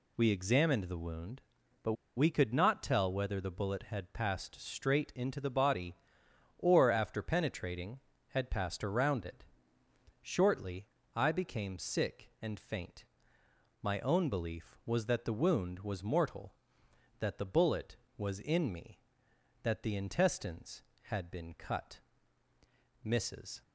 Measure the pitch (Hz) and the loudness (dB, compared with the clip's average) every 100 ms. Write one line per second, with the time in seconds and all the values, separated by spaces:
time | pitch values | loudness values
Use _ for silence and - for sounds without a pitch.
0 | _ - 117 95 92 127 160 123 90 87 | _ 2 4 4 4 6 6 4 2 -2
1 | 85 80 87 127 _ _ _ _ 113 110 | -2 -4 -6 -10 _ _ _ _ -2 -2
2 | _ - 156 156 120 127 190 202 - 120 | _ 2 2 4 2 4 2 2 0 2
3 | 95 98 98 98 92 90 98 98 - 104 | 2 0 0 -2 -4 -2 -2 -2 -4 -6
4 | 90 - 107 95 - - - - 135 143 | -6 -4 -2 -2 -6 -14 -12 -4 2 2
5 | - - 127 131 135 131 139 123 90 - | 0 -4 -4 -4 -2 2 2 2 -4 -10
6 | _ _ _ _ _ - 175 175 127 113 | _ _ _ _ _ 0 6 8 8 4
7 | 107 110 - 170 156 - 90 87 92 127 | 0 -2 0 0 0 -4 -6 -6 -8 -10
8 | _ _ _ 135 127 110 90 - 104 107 | _ _ _ -4 -2 -2 -2 -2 -2 2
9 | 143 131 87 - - _ _ _ _ _ | 2 0 -4 -14 -20 _ _ _ _ _
10 | - _ - - 196 170 98 92 - _ | -20 _ -6 4 4 4 -4 -8 -10 _
11 | _ 117 135 160 180 113 101 92 - - | _ 0 0 0 -2 -4 -4 -6 -4 -2
12 | 117 - - _ 110 104 - 101 85 - | -2 -4 -20 _ -8 -8 -6 -8 -8 -16
13 | - _ _ _ _ _ _ _ 104 101 | -20 _ _ _ _ _ _ _ -4 -2
14 | 127 175 160 98 85 82 - - - 117 | 0 0 0 -2 -4 -8 -12 -14 -2 -2
15 | 107 120 - 107 170 135 90 90 101 98 | 0 -2 -2 0 2 2 -2 -6 -6 -4
16 | 101 151 156 - 101 _ _ _ _ _ | -2 0 0 -4 -14 _ _ _ _ _
17 | _ _ 107 - 98 156 175 92 - - | _ _ -6 -4 0 4 4 2 -4 -18
18 | _ - 101 98 - 170 143 87 - - | _ -6 -4 -4 -2 0 0 -4 -10 -20
19 | _ _ _ _ _ _ 117 110 113 101 | _ _ _ _ _ _ -4 -2 -2 -4
20 | 95 - 180 - 92 82 - - _ _ | -4 2 2 2 -8 -8 -14 -18 _ _
21 | - 104 87 87 82 85 - 110 - - | -6 -6 -4 -8 -10 -12 -6 -6 -6 -20
22 | _ _ _ _ _ _ _ _ _ _ | _ _ _ _ _ _ _ _ _ _
23 | 107 117 - - - - _ | -2 -2 -2 -10 -14 -16 _